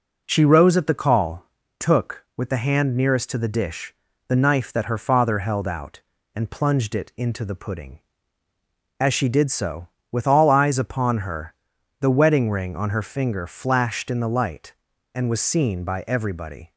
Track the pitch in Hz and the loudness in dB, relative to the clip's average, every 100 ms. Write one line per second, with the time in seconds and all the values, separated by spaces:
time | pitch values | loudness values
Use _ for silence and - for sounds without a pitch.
0 | _ _ - - 151 160 180 175 160 143 | _ _ -4 4 6 8 8 4 0 -2
1 | 147 117 80 85 _ _ _ _ - 143 | 2 2 2 -6 _ _ _ _ 2 2
2 | - - _ - 127 123 127 143 143 123 | 2 -14 _ -8 -4 -2 0 0 0 0
3 | 135 131 - 120 113 113 85 - - _ | 0 0 -2 -4 -2 -2 -4 -6 -16 _
4 | _ _ _ 127 139 143 - 113 110 110 | _ _ _ 2 2 0 -2 -6 -4 -6
5 | - 127 117 104 101 104 92 85 71 - | 0 2 2 0 -2 -4 -4 -8 -10 -18
6 | _ _ _ 107 113 - 147 143 107 107 | _ _ _ -8 -8 -2 0 0 0 -4
7 | - - 120 113 101 95 - 87 67 78 | -6 -6 -6 -4 -6 -6 -8 -10 -10 -18
8 | _ _ _ _ _ _ _ _ _ _ | _ _ _ _ _ _ _ _ _ _
9 | 135 - 131 131 147 - 90 78 87 _ | -2 0 2 2 0 -2 -6 -6 -14 _
10 | _ 120 135 143 156 135 143 131 127 131 | _ -4 2 4 6 4 4 0 -4 -2
11 | 123 117 92 80 80 _ _ _ _ _ | -2 -2 -4 -8 -10 _ _ _ _ _
12 | 135 127 156 147 113 98 92 80 104 107 | 0 4 4 4 2 -2 -4 -4 -4 -4
13 | 104 139 127 98 87 - 131 127 120 - | -4 -4 -4 -4 -8 -8 0 0 0 -4
14 | - 123 113 120 107 76 - _ _ _ | -6 -4 -2 -2 -2 -6 -20 _ _ _
15 | _ 127 123 113 - 170 131 90 87 95 | _ -4 -2 -2 -2 0 0 -2 -6 -6
16 | - 123 107 85 78 71 - | -4 -4 -4 -6 -10 -12 -18